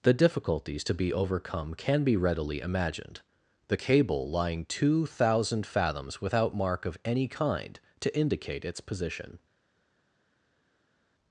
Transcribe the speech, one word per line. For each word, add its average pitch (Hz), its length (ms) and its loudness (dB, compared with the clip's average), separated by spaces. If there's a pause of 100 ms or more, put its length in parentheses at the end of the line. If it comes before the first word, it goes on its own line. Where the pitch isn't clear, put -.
The 127 120 6
difficulties 82 680 2
to 101 100 0
be 87 180 0
overcome 87 640 -2
can 143 320 0
be 120 100 4
readily 80 460 0
imagined, 87 580 -4 (480)
the 104 80 2
cable 95 560 2
lying 85 360 0
two 151 420 2
thousand 113 580 2
fathoms 71 560 -2
without 113 340 0
mark 92 300 -2
of 87 180 -4
any 123 240 0
kind 117 520 -4 (220)
to - 140 -2
indicate 92 480 -2
its 87 160 -8
position. 90 600 -8 (1900)